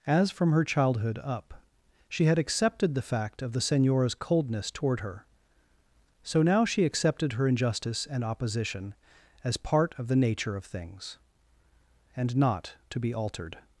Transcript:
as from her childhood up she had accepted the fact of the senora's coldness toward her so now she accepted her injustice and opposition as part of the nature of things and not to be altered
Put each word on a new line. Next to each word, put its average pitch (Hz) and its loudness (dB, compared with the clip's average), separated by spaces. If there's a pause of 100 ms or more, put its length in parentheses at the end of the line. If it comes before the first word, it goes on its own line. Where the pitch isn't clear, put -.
as 175 4
from 170 2
her 156 6
childhood 120 0
up 131 -8 (560)
she - 2
had 160 6
accepted 185 0
the 131 0
fact 110 -4
of 120 -6
the 127 0
senora's 131 2
coldness 127 -2
toward 131 -2
her 104 -10 (1000)
so - 0
now 190 4
she 208 0
accepted 151 0
her 131 0
injustice 117 0
and 127 -4
opposition 110 -4 (480)
as 120 -4
part 160 0
of 120 -6
the 131 2
nature 113 2
of 98 -8
things 90 -12 (1000)
and 123 -2
not 123 0 (120)
to - -6
be 117 -2
altered 104 -8 (220)